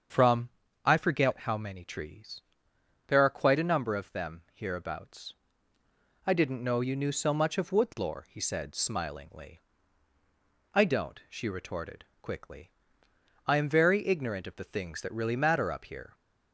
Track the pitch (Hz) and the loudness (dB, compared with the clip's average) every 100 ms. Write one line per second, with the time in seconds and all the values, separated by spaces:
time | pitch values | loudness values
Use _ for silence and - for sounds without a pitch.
0 | _ - 123 120 120 _ _ _ - 160 | _ 4 6 4 -2 _ _ _ 2 4
1 | 185 143 135 - - 110 107 92 87 - | 2 2 0 0 -4 -4 -6 -12 -10 -8
2 | 78 95 110 - _ _ _ _ _ _ | -10 -12 -18 -18 _ _ _ _ _ _
3 | _ 139 139 - 139 139 170 160 113 101 | _ 4 4 4 4 4 2 0 0 -4
4 | 95 98 82 82 _ _ 98 90 82 80 | -4 -6 -6 -8 _ _ -6 -4 -6 -8
5 | 90 - - - _ _ _ _ _ _ | -10 -16 -16 -16 _ _ _ _ _ _
6 | _ _ - 175 143 131 123 120 127 135 | _ _ -2 2 0 0 -2 0 0 -2
7 | 143 139 156 151 160 - 175 196 240 - | -2 0 0 0 0 0 0 0 0 -2
8 | 87 69 - 110 - 90 73 - - 101 | -4 -6 -12 -8 -4 -4 -6 -4 -4 -2
9 | 78 73 71 - 71 - _ _ _ _ | -4 -8 -14 -16 -16 -20 _ _ _ _
10 | _ _ _ _ _ _ _ 196 202 127 | _ _ _ _ _ _ _ 2 4 2
11 | 73 - _ - 113 92 - 87 80 - | -2 -12 _ -6 -6 -6 -6 -8 -8 -12
12 | - _ - 92 - 69 80 _ _ _ | -20 _ -10 -10 -10 -18 -18 _ _ _
13 | _ _ _ _ - 147 147 156 170 202 | _ _ _ _ 0 0 4 4 6 4
14 | 190 180 123 98 92 - 92 104 90 85 | 0 0 -2 -4 -8 -10 -6 -6 -6 -8
15 | - 110 113 123 151 160 92 71 - 64 | -6 -4 -2 2 2 2 0 -4 -8 -14
16 | - _ _ _ _ | -14 _ _ _ _